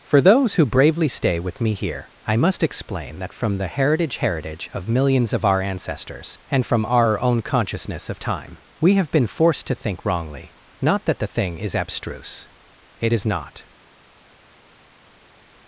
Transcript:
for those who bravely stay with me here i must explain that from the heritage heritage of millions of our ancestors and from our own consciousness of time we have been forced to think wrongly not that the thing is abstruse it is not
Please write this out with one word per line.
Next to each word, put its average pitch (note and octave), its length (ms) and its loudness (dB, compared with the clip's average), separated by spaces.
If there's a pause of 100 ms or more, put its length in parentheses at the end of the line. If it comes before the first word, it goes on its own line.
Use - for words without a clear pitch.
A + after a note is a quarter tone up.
for - 160 4
those B3 360 6
who D#3+ 100 6
bravely D3 420 4
stay F2+ 320 0
with F2 220 -6
me A2 120 2
here D#2 360 -6 (180)
i A2 80 0
must D#3 280 2
explain E2 560 -4
that F#2 140 -8
from G2+ 240 -2
the F#2+ 100 -2
heritage D3 500 0
heritage D#2+ 560 -4
of F#2+ 160 -6
millions B2+ 420 2
of A2 140 0
our F#2+ 160 4
ancestors F#2 760 -6 (120)
and C3 160 2
from G#2+ 220 0
our A#2 340 2
own B2 220 2
consciousness G2+ 680 -4
of G2 100 -8
time - 400 -6 (220)
we F#3 140 4
have F#3+ 180 2
been C3+ 140 4
forced D#3+ 400 2
to C3 80 -2
think - 320 -6
wrongly E2 480 -4 (260)
not F3 260 0
that D3 140 0
the G#2+ 80 -2
thing F2+ 320 -2
is G2 160 -4
abstruse - 760 -6 (520)
it A2+ 120 0
is A2+ 140 0
not E2+ 400 -6 (2000)